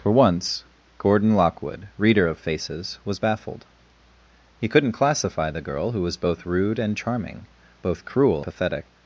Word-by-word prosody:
For 100 - +2
once, 90 - +4 0.3
Gordon 105 +2 +4
Lockwood, 90 +2 0
reader 105 -2 +5
of 80 -2 -2
faces, 80 -2 -5
was 100 -2 -4
baffled. 110 +1 -3 0.9
He 110 - -3
couldn't 135 -3 +4
classify 100 - +1
the 80 +1 -7
girl 70 +10 -4
who 105 -5 -3
was 85 -1 -2
both 85 -1 -2
rude 95 +6 0
and 105 -2 -1
charming, 115 +2 -5 0.3
both - - -4
cruel - - +2
pathetic. - - -4
100 Hz, 150 wpm, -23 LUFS, 85-110 Hz, 0.9 s, reader